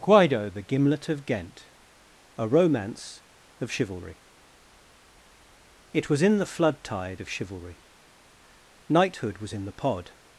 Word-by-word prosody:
Guido 170 - +7
the 100 +1 -11
Gimlet 140 - +1
of 145 -3 -4
Ghent: 110 -11 -6 0.7
A 115 - -3
Romance 145 - +2 0.4
of - - -6
Chivalry 90 -3 -5 1.8
It - - -1
was 150 +2 +3
in 205 +1 +6
the 185 - -1
flood 155 -4 +1
tide 95 -3 -7
of - - -11
chivalry. 90 - -9 1.1
Knighthood 150 - +2
was 105 -1 -10
in 100 -3 -7
the 100 - -11
pod. 105 -5 -4
125 Hz, 125 wpm, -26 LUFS, 100-155 Hz, 1.8 s, Guido